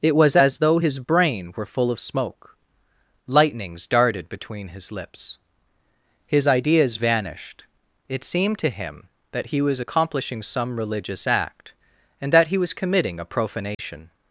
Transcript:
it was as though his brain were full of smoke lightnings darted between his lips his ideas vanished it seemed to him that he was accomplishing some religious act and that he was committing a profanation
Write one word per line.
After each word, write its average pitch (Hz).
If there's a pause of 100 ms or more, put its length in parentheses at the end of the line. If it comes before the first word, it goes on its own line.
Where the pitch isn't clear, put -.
it 156
was 151
as 139
though 160
his 151
brain 127
were 107
full 123
of 117
smoke - (720)
lightnings 110
darted 117
between 101
his 92
lips - (840)
his 143
ideas 135
vanished 110 (440)
it 131
seemed 196
to 151
him 87 (240)
that 123
he 143
was 139
accomplishing 127
some 123
religious 107
act - (480)
and 139
that 160
he 190
was 175
committing 170
a 82
profanation 104 (200)